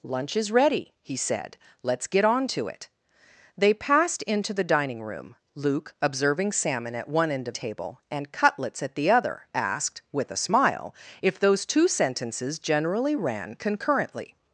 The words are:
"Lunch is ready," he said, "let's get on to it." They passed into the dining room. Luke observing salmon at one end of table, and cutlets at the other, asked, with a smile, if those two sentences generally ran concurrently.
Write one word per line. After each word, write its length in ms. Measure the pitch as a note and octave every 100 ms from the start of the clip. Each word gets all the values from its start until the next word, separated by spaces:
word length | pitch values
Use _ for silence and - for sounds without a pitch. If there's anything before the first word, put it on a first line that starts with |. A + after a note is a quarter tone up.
"Lunch 320 | B2+ B2+ C#3
is 160 | G#3+ G#3
ready," 420 | A#3 D4 A3 F2+ _
he 120 | -
said, 420 | C3 - A2 - - _ _
"let's 240 | B2 B2+ -
get 180 | F#3+
on 220 | G#3+ B3 C4+
to 220 | - G#2
it." 200 | - - _ _ _ _ _ _ -
They 160 | G3+
passed 480 | G#3+ - C#4+ E4+ -
into 320 | - G#3 G3+
the 100 | G3
dining 380 | F3 D3+ C#3+ A2+
room. 340 | A2 E2+ C2 A#2+ _
Luke 400 | D3 C#3+ C#3 - _
observing 540 | C#3+ C3 C#3+ D3 G3+
salmon 420 | G3 E3+ B2+ A#2+ A#2
at 120 | -
one 220 | D3+ D#3+
end 180 | C3+ B2
of 80 |
table, 480 | A2+ A#2+ G#2 F2 B2 _
and 220 | C#3+ C#3+
cutlets 500 | - C#4+ - B2 -
at 140 | C3+
the 160 | - D3+
other, 360 | A#3+ G#2 - -
asked, 480 | C3+ G#2 B2 - - _
with 200 | C#3+ -
a 60 | F#2+
smile, 580 | - A3+ A#3+ G2+ - - - -
if 180 | F#3+ F#3
those 280 | G3+ G3 -
two 200 | D4+ F4
sentences 720 | - D3 B2+ A#2+ - B2+ D#3
generally 580 | - D3+ D#3+ G#3 C#4
ran 420 | D4 D#3 G#2+ F#2 A2+
concurrently. 760 | G#3+ G#3 - C4+ D3+ A#2+ - _ _